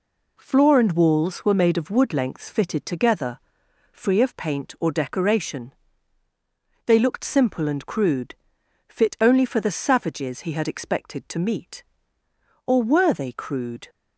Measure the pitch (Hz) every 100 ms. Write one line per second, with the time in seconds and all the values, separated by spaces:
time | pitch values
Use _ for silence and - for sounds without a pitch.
0 | _ _ _ _ _ 262 294 277 226 165
1 | 165 156 165 - 214 196 175 170 156 220
2 | 262 147 131 - - - 175 151 - 165
3 | 240 208 123 123 _ _ _ _ _ _
4 | - 190 247 - 160 143 - - 165 156
5 | 139 - 185 220 - 131 123 _ _ _
6 | _ _ _ _ _ _ _ _ - 226
7 | 247 - - 277 247 - 151 143 - -
8 | 196 131 123 - _ _ _ _ _ -
9 | 220 - 226 262 254 233 196 - - 254
10 | 165 - 135 127 165 156 156 - - 190
11 | - 143 _ 165 190 196 - - _ _
12 | _ _ _ _ _ _ - 254 226 320
13 | 370 190 131 - - 135 120 117 - _
14 | _